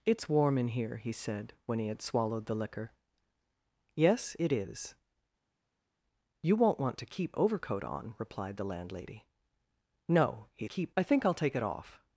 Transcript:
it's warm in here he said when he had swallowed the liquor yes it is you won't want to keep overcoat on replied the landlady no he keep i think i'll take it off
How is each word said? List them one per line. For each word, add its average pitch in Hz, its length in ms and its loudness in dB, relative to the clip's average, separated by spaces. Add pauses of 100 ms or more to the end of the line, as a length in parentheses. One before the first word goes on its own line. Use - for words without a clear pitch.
it's - 260 0
warm 147 280 6
in 120 120 2
here 117 280 -4
he 117 140 -6
said 107 420 -6 (140)
when 117 100 0
he 110 100 0
had 107 140 -4
swallowed 113 460 0
the 113 80 0
liquor 110 380 -6 (1000)
yes 175 440 4
it 160 120 2
is - 440 -4 (1500)
you 180 140 4
won't 220 240 4
want 131 180 0
to - 80 -10
keep - 300 -6
overcoat 170 520 0
on 87 320 -8
replied 101 400 -8
the 101 80 -4
landlady 90 600 -8 (840)
no 156 460 2
he - 120 -8
keep 165 320 -6
i 185 60 2
think 277 220 4
i'll 180 100 4
take 143 220 0
it 120 60 0
off - 380 -6 (160)